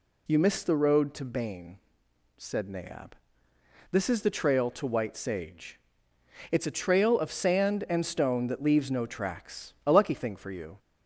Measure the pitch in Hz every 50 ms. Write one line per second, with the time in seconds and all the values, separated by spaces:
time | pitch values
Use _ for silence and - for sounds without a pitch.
0 | _ _ _ _ _ - 151 151 165 202 196 - - - 160 147 147 147 147 151
1 | 147 143 143 - 139 127 120 127 117 110 95 90 85 85 95 - _ _ _ _
2 | _ _ _ _ _ _ _ _ - - - 113 98 101 95 92 85 - - 76
3 | - - - _ _ _ _ _ _ _ _ _ _ _ _ - - _ - 190
4 | - - 247 214 - 208 - - - 147 135 131 123 123 120 - - 127 113 113
5 | 113 104 - - - 127 110 95 85 78 87 - - - - _ _ _ _ _
6 | _ _ _ _ _ _ - - - - - 160 - 160 - - - - 180 190
7 | 202 226 240 - 156 143 - - - 185 180 190 196 202 208 202 - - 175 170
8 | 165 - - - 147 131 123 120 123 120 127 - 139 151 147 151 139 127 131 127
9 | 117 117 - - 104 95 85 - - - - - - - _ _ _ 143 156 190
10 | 208 - 147 - - 117 101 - - 98 95 87 80 78 85 - _ _ _ _
11 | _